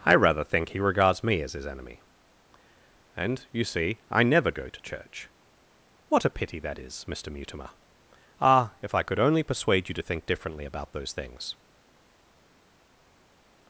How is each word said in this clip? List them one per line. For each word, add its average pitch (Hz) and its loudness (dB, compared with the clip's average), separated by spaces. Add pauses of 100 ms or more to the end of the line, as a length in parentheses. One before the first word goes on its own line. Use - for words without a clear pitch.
I 175 8
rather 80 4
think 82 -2
he 95 -6
regards 95 4
me 107 2
as 69 -6
his 71 -8
enemy. 65 -14 (1120)
And, 104 -4
you 117 -2
see, 90 -2 (100)
I 113 4
never 120 4
go - -10
to - -16
church.' - -14 (800)
'What 285 2
a - 4
pity - -6
that 73 -6
is, 64 -14
Mister 80 -8
Mutimer! 71 -12 (720)
Ah, 131 6
if - -6
I 90 4
could 95 -2
only 151 4
persuade 98 0
you 95 -8
to 90 -6
think 85 -6
differently 78 -4
about 71 -10
those 69 -8
things! 64 -12 (2250)